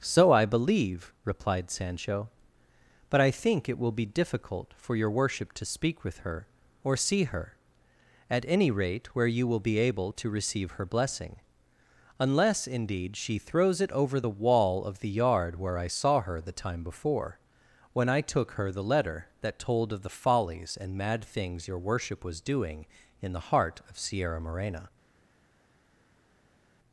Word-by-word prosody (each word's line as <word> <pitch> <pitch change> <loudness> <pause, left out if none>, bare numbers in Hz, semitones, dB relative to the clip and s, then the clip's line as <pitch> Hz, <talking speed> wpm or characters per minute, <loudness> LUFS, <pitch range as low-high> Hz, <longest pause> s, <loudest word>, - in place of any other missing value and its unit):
"So 175 +2 +8
I 110 - +8
believe," 115 - +1
replied 90 -2 -2
Sancho; 100 +4 -4 0.8
"but 140 - +7
I 135 - +8
think 220 - +1
it 125 - -1
will 120 -1 0
be 115 0 -2
difficult 175 - -3
for 120 - -4
your 110 -1 +1
worship 130 +3 0
to - - -8
speak 160 +1 -2
with 85 -3 -7
her 80 0 -7 0.4
or 135 0 +2
see 195 +8 +3
her, 120 - -7 0.7
at 120 0 +1
any 180 -2 +5
rate 100 +4 -3
where 120 -3 +3
you 120 +2 +2
will 120 -2 +1
be 110 +1 0
able 110 -4 +1
to 115 - -5
receive 105 -3 -2
her 100 - -6
blessing; 120 +8 -2 0.8
unless, 160 +11 +4
indeed, 105 -6 -4
she 105 +1 -2
throws 180 - +3
it 195 - +1
over 140 0 +1
the 120 -2 -1
wall 105 -3 +4
of 100 -2 -7
the 110 - -5
yard 100 -6 +2
where 90 -2 -3
I 85 - -3
saw 140 +11 +3
her 85 -7 -6
the 90 +2 -11
time 85 -3 -7
before, 145 - -3 0.5
when 125 0 +2
I 135 +4 +4
took 145 -5 -1
her 100 -3 -3
the 100 +1 -6
letter - - +1
that - - -4
told 115 -2 -1
of 100 -2 -7
the 95 - -9
follies 95 -10 +1
and 95 -1 -8
mad 105 +3 -2
things 90 -6 -6
your 95 -2 -6
worship 105 +2 -2
was 85 -3 -7
doing 90 - -3 0.4
in 95 - -5
the 85 - -8
heart - - +3
of - - -20
Sierra 90 -4 -3
Morena." 85 +2 -6
110 Hz, 170 wpm, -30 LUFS, 95-125 Hz, 0.8 s, So